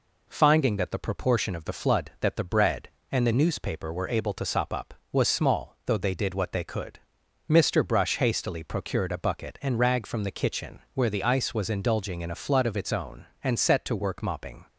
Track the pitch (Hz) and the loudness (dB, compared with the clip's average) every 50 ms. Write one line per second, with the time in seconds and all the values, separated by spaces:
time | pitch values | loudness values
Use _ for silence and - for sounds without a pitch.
0 | _ _ _ _ _ _ - - 151 147 156 160 135 123 104 95 92 - - 95 | _ _ _ _ _ _ 0 4 6 6 6 6 4 2 0 0 -2 -2 -2 -4
1 | - - 101 - - 131 123 110 - - 90 82 78 - 101 - - 135 117 92 | -4 -4 -6 -2 2 2 2 2 0 -2 -4 -4 -6 -6 -8 -2 0 2 2 2
2 | 76 - - _ - 101 - - 95 90 - 107 104 90 73 62 - - _ _ | 0 -4 -8 _ -2 -2 0 -2 -4 0 4 4 4 4 2 -2 -10 -16 _ _
3 | _ _ - 131 120 117 113 123 151 175 - - - 120 82 - - 80 82 87 | _ _ 0 2 2 4 4 4 2 2 0 -2 -4 -4 -4 -4 -4 -6 -4 -4
4 | 92 - 131 113 98 107 98 - 95 - - 95 78 - 87 65 - _ - _ | -4 0 0 0 0 -2 -4 -2 -4 -2 0 -2 -2 -2 -4 -8 -8 _ -18 _
5 | _ _ - 135 123 - - - 160 143 113 80 60 - _ _ _ - 113 98 | _ _ 2 2 2 2 2 2 2 2 2 2 -2 -10 _ _ _ -2 0 2
6 | 90 98 92 - 104 95 90 95 92 - - 90 85 - - 107 - - - - | 2 -2 0 0 -2 -2 0 -2 -2 -2 -2 -4 -4 -4 -6 -8 -8 -8 -12 -20
7 | _ _ _ _ _ _ _ _ _ - 151 165 156 - - 160 117 87 117 104 | _ _ _ _ _ _ _ _ _ 4 6 6 6 6 2 2 2 4 2 2
8 | 92 - - - - 120 107 - - 104 85 82 80 - - 101 - - - 113 | 2 2 0 0 0 0 0 0 -4 -6 -6 -6 -8 -4 -6 -6 -4 -2 -2 -2
9 | 95 82 90 82 - 92 87 - - 76 - - - 139 123 110 123 123 127 123 | 0 -2 -4 -2 -2 -2 -2 -2 -8 -12 -10 -6 -4 -2 2 2 4 4 2 0
10 | 110 - - 110 101 98 - - - 117 - - - - 98 - _ _ _ 135 | -2 -2 -4 -2 -2 -4 -2 -2 -2 -2 -2 -4 -8 -10 -14 -18 _ _ _ 0
11 | 127 110 98 101 - 117 131 135 - - - 113 95 101 107 98 95 120 113 110 | 0 2 0 0 0 0 0 0 -2 -2 -2 -2 -2 0 -2 0 2 2 2 2
12 | 98 104 90 85 85 82 85 - - - 143 131 123 117 95 104 - - 113 95 | 0 -4 -6 -4 -4 -6 -6 -6 -2 0 0 2 2 0 -2 -2 -4 -2 -4 -4
13 | 78 62 58 58 - - _ _ - 135 120 - - - 147 131 _ - 127 98 | -4 -6 -12 -16 -18 -20 _ _ -2 -2 0 0 2 2 2 2 _ -2 -2 -2
14 | 101 98 92 - 110 95 82 - - 69 58 57 90 _ _ | -2 -4 -4 -2 -4 -4 -4 -4 -8 -14 -14 -16 -20 _ _